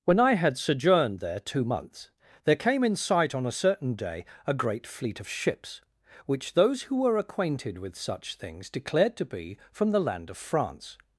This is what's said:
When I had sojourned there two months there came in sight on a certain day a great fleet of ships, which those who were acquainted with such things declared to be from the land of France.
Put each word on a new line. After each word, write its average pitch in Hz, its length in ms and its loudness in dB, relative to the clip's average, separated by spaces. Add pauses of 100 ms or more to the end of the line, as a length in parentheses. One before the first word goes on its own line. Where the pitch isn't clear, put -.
When 180 160 6
I 254 140 6
had 160 240 2
sojourned 139 600 2
there 90 200 -4
two - 240 -2
months 113 460 -4 (360)
there 151 100 6
came 254 280 2
in 220 120 2
sight 170 400 2
on 127 100 -2
a 123 60 0
certain 165 420 0
day 90 320 -6 (220)
a 147 60 0
great 120 340 -2
fleet - 320 -6
of 101 80 -12
ships, - 540 -6 (420)
which 135 300 -4
those 247 300 4
who 262 180 -2
were 233 160 2
acquainted 147 600 -4
with 92 180 -10
such - 400 -8
things 90 340 -14
declared 165 480 0
to 135 80 -4
be 87 320 -10 (140)
from 214 180 0
the 208 100 2
land 92 300 -4
of 92 80 -12
France. - 580 -4 (220)